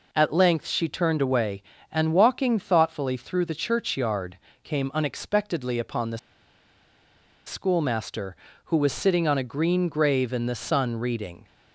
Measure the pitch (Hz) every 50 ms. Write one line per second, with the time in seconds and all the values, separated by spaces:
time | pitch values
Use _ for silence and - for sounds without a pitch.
0 | _ _ _ 151 156 - - 175 185 180 165 156 - - - - 170 151 - -
1 | 175 160 160 147 139 131 131 123 113 104 101 98 _ - - - - _ - 160
2 | 160 160 160 175 208 247 247 - 269 247 233 208 - - 185 165 160 160 - -
3 | 139 131 131 123 - - - 180 175 160 156 - - - 233 233 226 - - 139
4 | 123 113 107 98 92 90 87 - _ _ _ _ _ - 156 143 135 135 - 156
5 | 151 139 - - - - - 208 202 _ 180 143 123 127 120 117 113 - - 131
6 | 117 113 113 113 _ _ _ _ _ _ _ _ _ _ _ _ _ _ _ _
7 | _ _ _ _ _ _ _ _ _ - - - - 190 180 170 156 135 117 113
8 | - - - 113 98 95 - _ - - - _ _ - 165 156 143 143 - -
9 | - 196 175 175 170 156 143 139 131 117 - 143 160 170 180 180 180 170 135 151
10 | 156 147 139 131 131 113 127 120 120 120 120 - - - 156 143 131 123 117 113
11 | 120 123 120 107 104 90 87 92 95 _ _ _ _ _